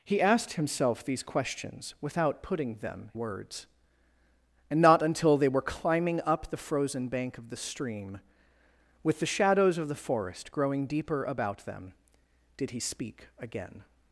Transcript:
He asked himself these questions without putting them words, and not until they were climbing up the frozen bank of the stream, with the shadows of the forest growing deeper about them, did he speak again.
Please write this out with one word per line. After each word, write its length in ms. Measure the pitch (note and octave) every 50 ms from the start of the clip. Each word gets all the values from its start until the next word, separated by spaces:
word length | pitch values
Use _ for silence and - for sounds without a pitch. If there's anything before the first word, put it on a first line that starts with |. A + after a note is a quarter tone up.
| _
He 180 | - G3+ G3
asked 320 | F3+ G3 A3+ A3+ - - -
himself 500 | - D3+ C3+ - - C#3+ B2 A2+ - -
these 200 | - C3+ B2 -
questions 720 | - - D3 B2+ - - - - - - - - - - _
without 420 | - D3 - F3 E3 D3 - - -
putting 320 | - F#3+ D#3 C#3+ A#2+ G#2+
them 340 | G#2 - G#2+ - F#2 G2 G#2+ -
words, 520 | A2+ A#2 A2+ G2 G2+ G#2 - - - - _ _ _ _ _ _ _ _ _ _ _ _ _ _ _ _ _ _ _ _ _
and 100 | D3 D#3
not 220 | E3+ D#3+ D#3+ E3
until 340 | D#3 D#3+ D#3+ - E3 D#3+ D3
they 120 | C#3 C#3+ C3+
were 120 | C3 C3+
climbing 600 | - - - - - F3 E3 E3 F3 F3 E3+ E3
up 300 | - D#3 D#3 E3 - -
the 60 | -
frozen 520 | - - - D#3+ C#3+ C#3+ C3+ - C3 B2+ B2
bank 280 | B2+ B2+ B2+ B2+ -
of 120 | - A#2 A#2
the 80 | A#2+
stream, 640 | - - - - - D3 A#2+ A2 G#2 G2 F#2+ G2 G#2+ _ _ _ _ _ _ _ _ _ _ _ _ _ _ _ _
with 160 | - D#3+ D3+ -
the 80 | E3
shadows 500 | - - - G#3 G3 G3 G3+ G3 F#3+ E3+
of 120 | E3+ D#3+ D3
the 60 | D3
forest 580 | - - - C3+ A2 G2 F2+ F2+ - - -
growing 340 | - D3+ C#3 C#3 C#3 C#3 C#3
deeper 380 | B2+ D3 D3+ D#3 - D#3+ C#3 -
about 400 | - C3+ C3 A#2 G2+ G2+ - -
them, 280 | - G2+ G2+ F#2 F#2+ - _ _ _ _ _ _ _ _ _ _ _ _
did 140 | - C#3 B2
he 80 | - A#2
speak 500 | - - - - C3 G#2+ - - - - _ -
again. 440 | B2+ A2+ - A2 F2+ - - G2 - _ _ _ _ _